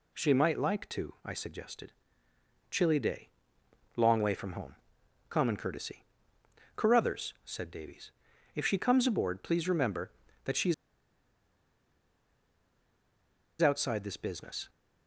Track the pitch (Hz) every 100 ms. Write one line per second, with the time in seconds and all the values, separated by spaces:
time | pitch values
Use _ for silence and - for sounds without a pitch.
0 | _ - 151 131 160 127 147 208 - -
1 | 80 - - 95 85 82 - - - _
2 | _ _ _ _ _ _ _ - 170 151
3 | 110 80 - _ _ _ _ _ _ -
4 | 117 113 104 95 98 87 69 - _ _
5 | _ _ _ 160 123 107 95 - - -
6 | _ _ _ _ _ _ - - 254 240
7 | 113 73 - - - - 87 82 76 71
8 | - _ _ _ _ - - 190 - 262
9 | 247 185 95 92 - 170 165 175 120 85
10 | 92 _ _ _ - - 180 156 _ _
11 | _ _ _ _ _ _ _ _ _ _
12 | _ _ _ _ _ _ _ _ _ _
13 | _ _ _ _ _ - 147 143 135 107
14 | 104 - 104 87 - - - _ _ _